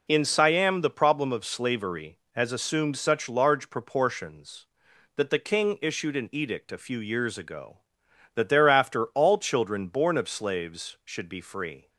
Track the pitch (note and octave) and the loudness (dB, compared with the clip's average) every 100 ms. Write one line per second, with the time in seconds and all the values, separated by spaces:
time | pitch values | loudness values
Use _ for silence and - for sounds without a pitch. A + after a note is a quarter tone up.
0 | - D3+ C#3+ - D#3 E3+ F#3+ F#3 D3+ - | 2 2 4 4 4 4 2 2 -2 2
1 | D3+ D3 C3+ A#2+ - - B2 A#2+ G2 E2+ | 2 4 0 -4 -6 -4 -2 -2 -4 -6
2 | D#2 _ _ A#2+ A#2+ B2 - D#3+ D3+ C3 | -10 _ _ -4 -4 -4 -4 -2 -2 -2
3 | - D3+ - A#2+ C#3+ D3 - B2 - C#3 | 0 0 -2 2 2 2 -4 -12 -4 0
4 | B2+ - E2 D#2 D2 - _ _ _ _ | 0 -2 -12 -16 -20 -20 _ _ _ _
5 | _ - C#3 D3 - G#3 G#3 G3+ D#3 D3+ | _ -4 -2 -2 0 0 0 -2 -4 -4
6 | D#3 C#3 A2 D3 C#3 F2+ - F#2 - A#2+ | -4 -4 -6 -6 -6 -6 -8 -14 -8 -8
7 | G#2+ A#2 A#2+ G2+ D#2+ D#2 A1+ - _ _ | -4 -4 -4 -6 -12 -14 -14 -20 _ _
8 | _ _ _ - A2+ C#3+ D3+ C3+ B2+ A#2 | _ _ _ -4 2 6 8 6 4 -2
9 | A2+ C#3 E3 G#3 - C3 G#2 G#2 F#2 A#2+ | -2 2 2 2 0 0 0 -4 -4 -2
10 | E3 D#3 G2 - G#2 F#2 E2+ E2 - - | 0 0 -4 -6 -4 -4 -6 -12 -16 -18
11 | - - F2 F#2 - G2 F2 C2+ _ | -12 -12 -10 -12 -12 -10 -10 -12 _